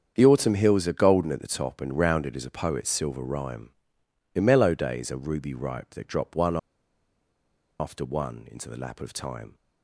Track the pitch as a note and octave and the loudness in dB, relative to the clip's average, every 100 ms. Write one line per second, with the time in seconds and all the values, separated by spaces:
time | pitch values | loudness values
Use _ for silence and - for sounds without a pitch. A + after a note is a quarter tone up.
0 | _ - C3 C#3 A2+ G2+ G#2+ G2+ E2+ D#2+ | _ 6 8 8 4 4 4 4 0 4
1 | G2 F#2+ D#2 C2+ - - C2 - C2+ C#2 | 6 6 2 -6 -6 -6 -6 -6 -6 0
2 | E2+ D#2+ C#2 B1+ B1+ - E2+ C2 - - | 2 2 -2 -8 -12 -6 -4 -2 -4 -4
3 | D2+ C2 B1+ C#2+ C2+ A#1 A1+ _ _ _ | -4 -6 -6 -6 -6 -10 -16 _ _ _
4 | _ _ _ - G#2 C3+ G2 E2 C2+ B1 | _ _ _ 0 4 6 4 2 -4 -4
5 | B1 C2 C#2+ D#2 C#2 B1+ C2 B1+ - - | -8 -8 -6 -6 -6 -6 -6 -8 -12 -16
6 | - D2+ - D#2+ E2+ E2+ _ _ _ _ | -6 -6 -4 0 0 -2 _ _ _ _
7 | _ _ _ _ _ _ _ _ D2+ - | _ _ _ _ _ _ _ _ -10 -8
8 | C2 D2+ C2 A1+ A#1 A1+ - A#1 B1+ A1+ | -6 -4 -6 -10 -16 -16 -12 -10 -10 -10
9 | C2 - C#2 A#1+ G#1+ _ _ _ | -12 -10 -10 -10 -14 _ _ _